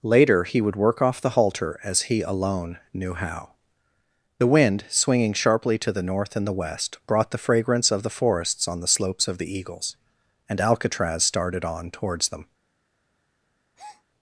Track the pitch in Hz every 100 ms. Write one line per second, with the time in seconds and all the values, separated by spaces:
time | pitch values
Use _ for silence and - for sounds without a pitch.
0 | 110 120 143 92 87 127 104 98 107 -
1 | 127 - 135 123 104 - 82 - 101 90
2 | - 113 90 95 95 95 85 85 _ 92
3 | 92 85 90 82 - _ _ _ _ _
4 | _ _ _ _ 123 147 123 98 - -
5 | - 123 113 101 117 113 123 110 - 98
6 | 90 95 101 110 101 95 80 80 - -
7 | - 107 110 - - 117 113 120 - 101
8 | 113 - 123 90 85 - - 87 87 -
9 | 95 95 - 90 90 95 92 90 - -
10 | _ _ _ _ _ 104 107 117 - -
11 | 87 82 - - 90 90 82 82 87 -
12 | 101 85 - 78 80 _ _ _ _ _
13 | _ _ _ _ _ _ _ _ 831 831
14 | _ _